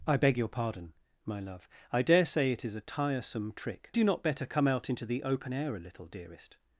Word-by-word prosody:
"I 150 Hz, -2 st, +5 dB
beg 135 Hz, -2 st, +5 dB
your 120 Hz, -2 st, +1 dB
pardon, 110 Hz, -9 st, -5 dB, 0.3 s
my 105 Hz, -2 st, -5 dB
love; 95 Hz, -3 st, -11 dB, 0.2 s
I 120 Hz, -, +3 dB
dare 170 Hz, +6 st, +7 dB
say 140 Hz, -3 st, +2 dB
it 120 Hz, -1 st, -4 dB
is 110 Hz, -2 st, -5 dB
a 110 Hz, -, -7 dB
tiresome 125 Hz, -4 st, -3 dB
trick -, -, -9 dB
you 230 Hz, -, +5 dB
not 195 Hz, -4 st, +2 dB
better 150 Hz, -3 st, 0 dB
come 145 Hz, +2 st, +2 dB
out 130 Hz, -3 st, +1 dB
into 125 Hz, -2 st, -3 dB
the 120 Hz, +4 st, -2 dB
open 135 Hz, -1 st, -2 dB
air 140 Hz, -2 st, -2 dB
a -, -, -9 dB
little, 90 Hz, 0 st, -15 dB
dearest 85 Hz, -2 st, -15 dB
125 Hz, 230 wpm, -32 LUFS, 105-140 Hz, 0.3 s, dare